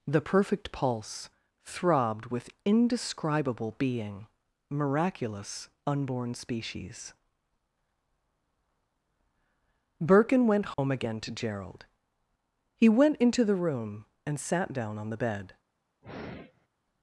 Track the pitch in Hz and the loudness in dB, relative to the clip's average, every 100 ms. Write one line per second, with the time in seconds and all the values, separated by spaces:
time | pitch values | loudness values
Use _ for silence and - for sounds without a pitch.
0 | - 151 - 190 202 196 - - 135 113 | 0 0 2 0 2 -4 -6 -2 0 0
1 | - - - _ _ _ - - 180 147 | -6 -14 -16 _ _ _ -16 -2 2 4
2 | 113 110 120 123 - _ 202 220 240 240 | 2 -2 -6 -6 -8 _ 2 4 4 0
3 | - - 160 151 139 110 113 - 135 120 | -4 -4 -2 0 0 -2 -6 -2 -2 -2
4 | 104 98 110 _ _ _ _ 147 143 139 | -6 -12 -18 _ _ _ _ -4 0 2
5 | 180 - 117 101 101 - - _ - 143 | 0 -2 -6 -6 -10 -14 -16 _ -2 -2
6 | 135 127 120 123 - 117 - - 92 - | -2 -4 -6 -8 -6 -6 -6 -10 -12 -14
7 | - _ _ _ _ _ _ _ _ _ | -18 _ _ _ _ _ _ _ _ _
8 | _ _ _ _ _ _ _ _ _ _ | _ _ _ _ _ _ _ _ _ _
9 | _ _ _ _ _ _ _ _ _ _ | _ _ _ _ _ _ _ _ _ _
10 | 156 196 233 254 233 208 202 - 135 131 | 6 6 8 4 6 4 0 -2 -2 0
11 | 117 110 - 113 113 101 92 - - _ | -2 -6 -8 -6 -4 -4 -8 -16 -20 _
12 | _ _ _ _ _ _ _ _ 226 220 | _ _ _ _ _ _ _ _ 6 8
13 | 294 285 240 233 208 190 175 127 110 104 | 4 6 2 4 2 2 0 -2 -6 -10
14 | - _ - 147 - 175 - 131 110 107 | -16 _ -6 -6 -2 -2 -2 -4 -6 -6
15 | 107 113 120 101 92 _ _ _ _ _ | -8 -4 -4 -4 -10 _ _ _ _ _
16 | - - - - - _ _ _ _ _ | -16 -12 -12 -12 -18 _ _ _ _ _